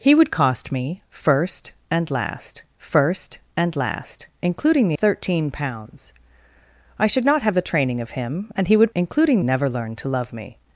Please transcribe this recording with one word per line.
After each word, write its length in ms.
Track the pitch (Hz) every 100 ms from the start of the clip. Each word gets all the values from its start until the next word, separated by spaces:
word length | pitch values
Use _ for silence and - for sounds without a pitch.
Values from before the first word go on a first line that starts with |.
He 120 | 269
would 160 | 302 311
cost 400 | - 135 123 -
me 280 | 131 131 185 _
first 600 | - - 139 180 - - _ _
and 180 | 165 165
last 540 | 135 101 - - - _ _
first 600 | - 156 143 190 - - _ -
and 180 | 175
last, 520 | 147 120 - - - - _
including 460 | 175 175 302 311 202
the 100 |
thirteen 580 | 151 214 - - 170 151
pounds. 600 | - 139 117 107 - - _ _ _ _ _ _ _ _ -
I 80 | 208
should 160 | 262
not 200 | 247 302
have 100 | 214
the 80 | 185
training 400 | - 165 131 120
of 80 | 117
him, 360 | - 120 156 214
and 140 | - 175
he 80 | 214
would 160 | 220
including 460 | - 180 - 311 226
never 280 | 123 131 139
learn 260 | 120 113 113
to 140 | 139
love 240 | 131 120
me. 240 | 113 101 104 _